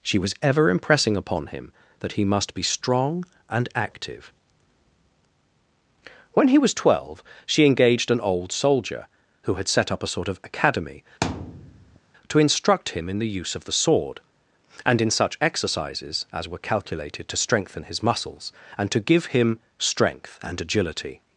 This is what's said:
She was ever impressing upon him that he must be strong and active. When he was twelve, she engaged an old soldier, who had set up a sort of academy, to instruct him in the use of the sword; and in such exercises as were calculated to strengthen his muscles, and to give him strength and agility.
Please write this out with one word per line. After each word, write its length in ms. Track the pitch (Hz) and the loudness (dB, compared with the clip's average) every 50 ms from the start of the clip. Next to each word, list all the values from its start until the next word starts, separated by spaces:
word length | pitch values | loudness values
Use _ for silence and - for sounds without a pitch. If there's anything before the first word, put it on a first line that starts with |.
| _ | _
She 140 | - - | 0 0
was 160 | 98 87 98 - - | 0 0 0 -4 0
ever 280 | - 143 135 156 156 170 | 0 2 4 4 4 4
impressing 460 | 185 175 - - 151 135 - 113 107 | 2 0 4 4 4 4 4 0 0
upon 320 | 95 - - 95 82 71 | 0 -2 -2 -4 -4 -4
him 240 | - - 67 64 69 _ _ _ _ _ _ | -6 -10 -12 -12 -14 _ _ _ _ _ _
that 140 | - 92 - | -10 -6 -2
he 100 | - 104 | 0 2
must 300 | 98 104 101 - - _ | 2 2 0 0 -4 _
be 100 | 98 90 | -6 -4
strong 640 | - - - - 127 127 127 131 143 165 180 180 _ _ _ _ _ | -4 -4 -4 0 0 2 2 2 0 -4 -6 -8 _ _ _ _ _
and 200 | 110 117 120 - - | -2 -2 -2 -2 -2
active. 580 | 123 107 - _ - - - 60 60 - - _ _ _ _ _ _ _ _ _ _ _ _ _ _ _ _ _ _ _ _ _ _ _ _ _ _ _ _ _ _ _ _ _ _ _ - - - - _ - | -4 -4 -4 _ -12 -12 -12 -12 -14 -16 -20 _ _ _ _ _ _ _ _ _ _ _ _ _ _ _ _ _ _ _ _ _ _ _ _ _ _ _ _ _ _ _ _ _ _ _ -20 -20 -20 -20 _ 2
When 140 | - 302 | 4 4
he 100 | 262 254 | 6 6
was 160 | 302 277 214 - | 6 4 4 0
twelve, 500 | - - 156 107 69 69 73 78 - _ - - - - | 4 4 4 4 4 0 -10 -16 -16 _ -20 -20 -20 -8
she 200 | - - - 151 | -2 4 6 6
engaged 440 | 143 131 123 127 120 120 117 - - | 6 6 6 6 6 6 4 2 0
an 120 | 120 117 | 0 0
old 300 | 107 101 92 90 90 90 | 2 0 0 -2 -2 -4
soldier, 560 | - - - 143 143 127 - - - 57 - _ _ _ _ _ _ _ _ | -4 0 2 4 4 2 0 -4 -10 -10 -12 _ _ _ _ _ _ _ _
who 120 | - 98 | -4 -2
had 120 | 90 95 | -2 -2
set 240 | - - 123 113 - | 0 0 0 2 0
up 120 | 98 - - | -2 -4 -4
a 40 | |
sort 200 | 98 - 98 87 | -6 -6 -4 -4
of 120 | 101 95 - - | -4 -6 -8 -10
academy, 600 | - - - - 151 123 101 82 69 67 71 _ _ - _ - - - - - - - - - - - - - _ _ _ _ _ _ - _ _ | -14 -4 0 0 2 2 0 -6 -8 -12 -18 _ _ -6 _ -6 -4 -4 -8 -12 -14 -16 -18 -20 -20 -20 -20 -20 _ _ _ _ _ _ -20 _ _
to 100 | - 151 | 2 4
instruct 500 | 151 143 - - - - 196 175 _ - | 4 4 2 2 2 2 2 2 _ -8
him 200 | - 87 82 90 | -8 -6 -6 -4
in 100 | 95 104 | -4 -2
the 80 | 113 | -2
use 260 | 113 101 92 82 - - | -2 -4 -6 -6 -6 -8
of 120 | - - | -8 -8
the 60 | - | -4
sword; 500 | - - - 170 151 101 73 67 64 - _ _ _ _ _ _ _ _ _ _ - - - | -4 0 2 2 2 2 0 -2 -10 -14 _ _ _ _ _ _ _ _ _ _ -20 -4 0
and 160 | 139 123 113 | 0 2 2
in 100 | 113 110 | 2 0
such 260 | - - 110 - - _ | 2 0 0 0 0 _
exercises 840 | 151 165 - - - 98 - - 76 69 69 - 67 73 76 - - _ - | -2 -2 -2 -2 -4 -4 -4 -4 -6 -6 -8 -12 -12 -10 -10 -10 -10 _ -10
as 140 | 85 82 | -10 -8
were 100 | 82 85 | -8 -10
calculated 680 | 85 - - 113 104 - - 92 80 73 73 - - 85 | -12 -4 -4 -4 -4 -2 -6 -8 -8 -8 -10 -12 -12 -12
to 80 | - - | -8 -6
strengthen 480 | - - - 123 107 92 - - 80 76 | -6 0 0 0 0 0 -4 -12 -14 -12
his 180 | - 85 - | -10 -8 -2
muscles, 500 | 107 117 110 - - - 71 73 - - _ - - - - | 0 0 0 0 -6 -10 -12 -14 -16 -18 _ -18 -20 -16 -6
and 120 | - 104 98 | -4 -4 0
to 100 | - 120 | 0 -2
give 280 | 101 - 165 170 - | 2 4 2 2 2
him 320 | - - 123 120 117 113 - _ _ _ | 0 0 2 2 2 0 -2 _ _ _
strength 640 | _ - - - - 117 85 67 64 - - - - | _ -4 -4 2 2 2 2 2 -6 -18 -20 -18 -14
and 180 | - - 87 85 | -12 -10 -8 -8
agility. 640 | 90 80 - 107 92 80 76 - - 69 64 - _ _ _ | -6 -2 -2 -2 -2 -2 -4 -8 -10 -10 -14 -14 _ _ _